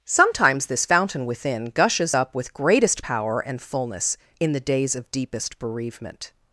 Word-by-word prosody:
Sometimes 345 - +5
this 125 -3 0
fountain 175 -6 +2
within 120 -1 -5
gushes 165 - +2
up 130 -1 +1
with 125 -1 -7
greatest 205 - +3
power 110 +1 -3
and 130 -3 -8
fullness 130 -3 -3 0.2
in 165 -2 0
the 140 - -2
days 135 0 0
of 125 -1 -11
deepest 125 -3 -5
bereavement. 115 0 -9
130 Hz, 155 wpm, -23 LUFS, 120-155 Hz, 0.2 s, Sometimes